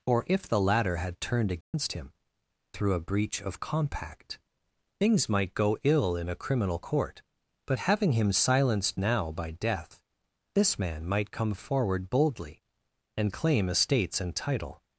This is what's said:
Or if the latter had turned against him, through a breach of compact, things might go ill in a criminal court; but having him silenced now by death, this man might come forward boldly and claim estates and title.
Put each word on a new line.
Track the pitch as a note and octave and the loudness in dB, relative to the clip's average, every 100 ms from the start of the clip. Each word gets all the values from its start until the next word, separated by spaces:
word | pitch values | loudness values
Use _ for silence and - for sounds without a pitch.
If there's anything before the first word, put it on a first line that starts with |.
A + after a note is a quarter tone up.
Or | - A#2 - | 2 0 2
if | F#3+ - | -2 2
the | G#2+ | 2
latter | F#2+ A2 G2+ E2+ | 4 4 2 0
had | F2+ F2 | -2 -6
turned | - A#2+ G#2 | -2 0 0
against | F2 _ D#3 - | -2 _ -6 -4
him, | F2 C#2 _ _ _ _ _ _ | -6 -10 _ _ _ _ _ _
through | - G2+ | -2 0
a | F2+ | 0
breach | E2 G2+ G#2+ - | 0 -2 0 -4
of | G2 - | -6 -8
compact, | - D#3 D3 - E2+ - - - _ _ _ _ _ _ | -4 -2 0 -4 -8 -12 -18 -18 _ _ _ _ _ _
things | G#3+ G#3 - | 2 2 2
might | G2+ F#2+ | 2 2
go | - G#2 G#2+ | 2 2 2
ill | C#3 D#3 G2 | 2 4 2
in | F2 F2 | 0 -2
a | |
criminal | F2 - C3+ G2 E2+ | -6 -2 0 0 -2
court; | - D3+ D2+ - _ _ _ _ | -2 -2 -2 -8 _ _ _ _
but | - C3+ | -4 -2
having | - G#3 F#3+ | 0 2 2
him | A2+ G#2 | 4 2
silenced | F#2+ - C3 C3+ G#2+ - - | 2 2 4 4 0 -2 -2
now | G2 A#2 E2 | 0 0 -2
by | D#2+ E2 | -6 -8
death, | E2 A2+ F#2+ - - _ _ _ _ _ G3 | -4 -2 -2 -6 -20 _ _ _ _ _ 0
this | G#3 - | 0 0
man | F2+ D#2 D#2+ | -4 -4 -2
might | G2+ G#2 | -2 -2
come | - A2 | -2 -2
forward | G2 - C3+ G#2+ F#2 F#2 | -2 -4 0 0 0 0
boldly | B2+ D#3 A#2 D#2 D2+ _ _ _ _ _ - | 0 0 -2 -12 -14 _ _ _ _ _ -4
and | G#2+ | -4
claim | - E3 C3 F#2 | 0 0 2 2
estates | E2+ - C3+ F2 - | 0 2 0 0 -2
and | F2+ - | -4 -4
title. | - C3+ D2+ - _ | -4 -4 -4 -12 _